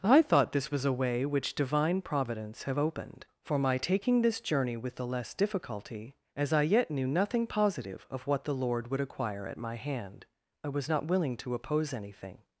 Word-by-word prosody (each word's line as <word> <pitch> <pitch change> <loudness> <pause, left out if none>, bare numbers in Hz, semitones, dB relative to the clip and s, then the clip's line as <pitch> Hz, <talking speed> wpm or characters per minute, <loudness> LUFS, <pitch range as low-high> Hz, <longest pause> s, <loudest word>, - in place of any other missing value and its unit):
I 270 +11 +9
thought 300 - +5
this 140 +1 -1
was 140 -2 -1
a 140 -1 +3
way 125 +1 0
which 145 -1 0
divine 150 +6 +2
Providence 120 - -3
have 135 +1 -1
opened, 155 +2 -3 0.2
for 145 -2 0
my 130 -1 +3
taking 200 - +3
this 230 -1 +3
journey 135 - 0
with 125 +2 -6
the 125 - -4
less 125 -1 -4
difficulty. 120 - -3 0.2
As 145 +1 -1
I 150 -1 +5
yet 210 +9 +4
knew 135 -4 -1
nothing 200 - +1
positive 205 - -1
of 130 -1 -7
what 140 -1 0
the 145 - -1
Lord 120 -2 -2
would 135 +1 0
acquire 105 -7 -4
at - - -8
my 115 0 -5
hand, 120 -5 -6 0.4
I 145 - -3
was 140 -1 -2
not 155 -1 0
willing 170 -8 +1
to 125 +2 -5
oppose 150 +4 -1
anything. 100 -4 -10
140 Hz, 200 wpm, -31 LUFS, 125-155 Hz, 0.4 s, I